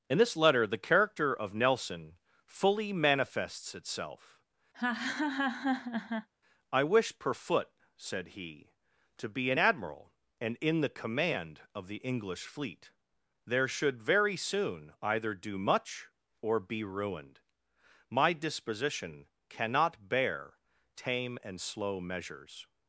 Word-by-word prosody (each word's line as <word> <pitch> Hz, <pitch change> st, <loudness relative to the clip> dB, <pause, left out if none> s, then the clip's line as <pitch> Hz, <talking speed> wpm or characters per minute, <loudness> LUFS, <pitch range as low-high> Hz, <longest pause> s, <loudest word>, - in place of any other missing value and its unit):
In -, -, +3 dB
this 235 Hz, -2 st, +6 dB
letter 155 Hz, -8 st, +7 dB
the -, -, -2 dB
character -, -, +4 dB
of 105 Hz, -2 st, -6 dB
Nelson 105 Hz, -9 st, 0 dB, 0.3 s
fully 205 Hz, +2 st, +1 dB
manifests 145 Hz, -8 st, +1 dB
itself," -, -, -9 dB, 2.3 s
I 130 Hz, +1 st, +5 dB
wish 225 Hz, +9 st, +4 dB
per -, -, -1 dB
foot -, -, -1 dB, 0.3 s
said -, -, -7 dB
he," 80 Hz, -6 st, -13 dB, 0.5 s
to 120 Hz, -, -7 dB
be 130 Hz, +4 st, -1 dB
an 130 Hz, -, +4 dB
admiral, -, -, +3 dB, 0.3 s
and 115 Hz, 0 st, -3 dB
in 160 Hz, 0 st, +2 dB
the 135 Hz, -, +2 dB
command 85 Hz, -, -2 dB
of 100 Hz, -3 st, -9 dB
the 105 Hz, +1 st, -8 dB
English 110 Hz, -8 st, -5 dB
fleet; -, -, -9 dB, 0.5 s
there 130 Hz, +4 st, +2 dB
should 135 Hz, -1 st, 0 dB
very 205 Hz, -, +4 dB
soon 90 Hz, -, -3 dB
either 110 Hz, +1 st, 0 dB
do 100 Hz, +1 st, -8 dB
much, 95 Hz, -, 0 dB, 0.3 s
or 110 Hz, +1 st, +1 dB
be 110 Hz, +3 st, -6 dB
ruined: 95 Hz, -8 st, -7 dB, 0.7 s
my 150 Hz, +9 st, +5 dB
disposition 130 Hz, -, -4 dB, 0.2 s
cannot 115 Hz, -2 st, +1 dB
bear 130 Hz, +1 st, 0 dB, 0.4 s
tame 125 Hz, -1 st, -3 dB
and 95 Hz, -3 st, -11 dB
slow 100 Hz, -1 st, -4 dB
measures. 90 Hz, -1 st, -9 dB
115 Hz, 120 wpm, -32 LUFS, 95-140 Hz, 2.3 s, letter